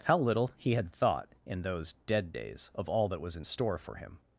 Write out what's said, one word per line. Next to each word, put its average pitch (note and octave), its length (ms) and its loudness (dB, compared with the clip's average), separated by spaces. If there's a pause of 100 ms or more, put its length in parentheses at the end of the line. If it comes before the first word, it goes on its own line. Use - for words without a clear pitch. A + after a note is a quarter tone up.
How E3 120 6
little B2+ 400 4
he B2 160 2
had A#2 180 0
thought, G2 380 2 (160)
in F#2 160 -6
those E2+ 320 -4 (140)
dead G#2 260 2
days, G#1+ 440 -8
of - 140 -4
all G#2 200 2
that F2+ 120 -4
was E2 160 -6
in D2+ 100 -8
store G#2 340 -2
for - 160 -12
him! - 240 -14 (200)